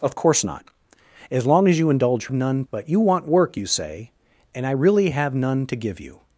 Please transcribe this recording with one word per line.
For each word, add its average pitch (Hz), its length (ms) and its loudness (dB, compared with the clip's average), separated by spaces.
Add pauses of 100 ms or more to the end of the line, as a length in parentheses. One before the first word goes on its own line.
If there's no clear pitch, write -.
Of 135 140 -2
course - 280 2
not, 78 220 -10 (640)
as 127 160 -2
long 170 220 4
as 175 100 4
you 160 140 2
indulge 123 400 0
none. 131 400 -2
But 110 180 -8
you 175 100 2
want 185 280 2
work, 165 300 2
you 101 80 -6
say, 85 460 -6 (420)
and 127 140 -6
I 135 40 -2
really 185 400 2
have 143 220 -2
none 131 340 0
to 131 80 -6
give 110 240 -6
you. - 200 -16 (200)